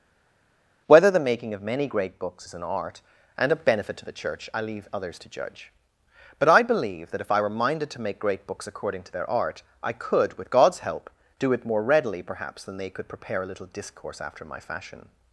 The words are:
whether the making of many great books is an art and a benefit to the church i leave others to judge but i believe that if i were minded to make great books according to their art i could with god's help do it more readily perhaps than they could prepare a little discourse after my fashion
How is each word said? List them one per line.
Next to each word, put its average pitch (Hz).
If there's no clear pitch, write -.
whether 170
the 139
making 113
of 98
many 131
great 95
books 90
is -
an 87
art 87
and 135
a 151
benefit 107
to -
the -
church -
i 113
leave 110
others 92
to -
judge -
but 147
i 202
believe 117
that -
if 98
i 104
were 104
minded 139
to 120
make 101
great 101
books -
according 95
to -
their 90
art 95
i 117
could -
with -
god's 156
help 82
do 135
it 120
more 107
readily 117
perhaps 92
than 95
they 95
could -
prepare -
a 92
little 95
discourse -
after 76
my 71
fashion -